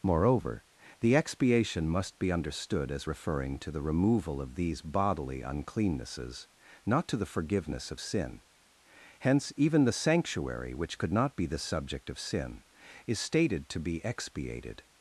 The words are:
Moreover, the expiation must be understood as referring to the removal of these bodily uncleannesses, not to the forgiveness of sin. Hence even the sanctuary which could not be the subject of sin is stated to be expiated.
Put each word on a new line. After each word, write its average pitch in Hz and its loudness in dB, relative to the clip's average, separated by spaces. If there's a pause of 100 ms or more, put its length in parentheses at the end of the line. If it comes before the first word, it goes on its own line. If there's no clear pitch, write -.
Moreover, 85 4 (360)
the 117 6
expiation 117 2
must 90 -2
be 92 0
understood 76 -2
as 71 -4
referring 69 -2
to - -8
the 76 -4
removal 80 2
of 65 -8
these 85 -2
bodily 78 -2
uncleannesses, 67 -4 (380)
not 131 0
to 139 -2
the 98 0
forgiveness 78 -4
of 69 -10
sin. 64 -4 (800)
Hence 135 2
even 151 6
the 117 4
sanctuary 64 0
which 82 -4
could 87 0
not 123 2
be 85 0
the 73 -2
subject 71 -4
of - -8
sin 64 -6 (440)
is 117 -2
stated 127 0
to - -6
be 82 -4
expiated. 60 -8 (180)